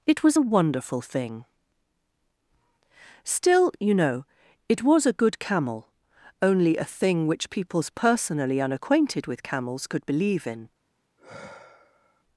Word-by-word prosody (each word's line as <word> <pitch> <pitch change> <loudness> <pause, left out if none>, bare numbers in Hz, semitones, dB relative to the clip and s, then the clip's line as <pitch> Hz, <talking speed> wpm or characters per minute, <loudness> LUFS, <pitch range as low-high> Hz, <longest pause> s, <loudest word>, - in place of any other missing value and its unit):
It 310 +1 +2
was 310 0 +6
a 315 - +5
wonderful 155 - +1
thing; 120 -2 -7 1.8
still, 360 -1 +4
you 205 0 +2
know, 140 -7 +1 0.4
it 225 +1 +1
was 300 +1 +5
a 245 - +4
good 225 -1 +1
camel, 130 - -4 0.5
only 185 -4 +3
a - - -3
thing 175 -5 -1
which 160 - -2
peoples 175 -7 -4
personally 155 - 0
unacquainted 150 - 0
with 125 - -8
camels 130 0 -6
could 155 - -6
believe 175 +4 -1
in. 115 -1 -10
165 Hz, 120 wpm, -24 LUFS, -, 1.8 s, was